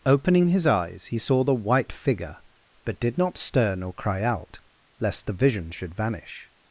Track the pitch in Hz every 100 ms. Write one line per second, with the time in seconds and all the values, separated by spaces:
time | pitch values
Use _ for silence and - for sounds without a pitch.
0 | 135 139 160 180 175 185 160 101 87 90
1 | - 117 - 131 131 127 101 127 - -
2 | - 98 80 - - _ _ _ - 104
3 | 120 120 180 - - 135 110 92 92 -
4 | 107 95 113 98 80 - _ _ _ _
5 | 107 - - 92 135 107 82 - 87 90
6 | 110 98 - - - _ _